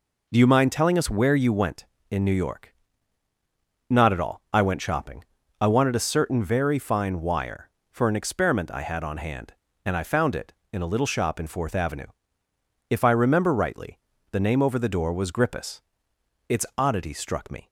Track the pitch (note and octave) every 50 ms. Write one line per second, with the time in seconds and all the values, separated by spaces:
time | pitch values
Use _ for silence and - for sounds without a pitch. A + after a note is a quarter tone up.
0 | _ _ _ _ _ _ A2+ A#2 B2 B2 C3 C3 C3+ C3 - - D#3 F3 F3+ F3
1 | - - A2 G2+ A#2+ C3+ D3 C#3+ B2+ A#2+ G#2+ G2 G2+ D#2+ - - - _ _ _
2 | _ _ G#2 G2 G2 G2 F#2+ F#2+ E2+ C2+ - - - - _ _ _ _ _ _
3 | _ _ _ _ _ _ _ _ _ _ _ _ _ _ _ _ _ _ B2 B2
4 | A#2 A2 G2 E2+ D#2+ A1 - - _ _ - G#2+ G2+ F#2+ F#2 - - - E2 C#2+
5 | - - C#2 - - _ _ _ _ _ _ _ G#2+ G#2+ G#2+ B2+ C#3 C3 A#2+ A2+
6 | - - - D3+ D3+ - C3+ A#2+ G#2 F2 A#2 B2+ C#3 C#3+ D3 C3+ - - A2+ G#2
7 | G2+ G2 F#2 E2+ D#2+ E2+ E2+ D#2 C2 B1 G#1+ - - _ _ _ _ _ _ -
8 | B2+ A2 G#2+ - - - - - F#3 F3+ C#3 G2+ E2+ - - - - - E2 E2
9 | D#2+ D2+ D2+ D#2+ D#2+ D#2+ C#2+ B1+ A1 - _ _ _ _ _ _ _ G2 F2+ E2+
10 | D#2+ - - D#3 D#3+ C#3+ F2 C2+ - - _ _ _ _ - F#2+ F2 E2+ F#2+ A#2
11 | C#3+ C3+ - - F#2+ D#2+ D#2 - E2 D#2 - F#2 E2 D#2 - F#2+ F2 E2 D2+ C#2
12 | C2 - _ _ _ _ _ _ _ _ _ _ _ _ _ _ _ _ A#2+ G#2+
13 | - A#2+ A#2 A#2 A#2+ B2+ D3 F3 F#3 F3+ C#3+ G#2+ F2+ C#2+ - - G1+ - - _
14 | _ _ _ _ _ _ - G2 G2 G#2 A#2+ C3+ C#3 C#3 A#2+ B2 A#2+ A2 F#2 F2+
15 | D#2+ E2 E2+ F2+ G2 F2+ - A#2+ B2 - - - - - - - _ _ _ _
16 | _ _ _ _ _ _ _ _ _ _ A#2+ A2 - - _ - C3+ C#3+ A#2 F#2
17 | - D#2 C#2+ - - - F2+ - - - D2 - - _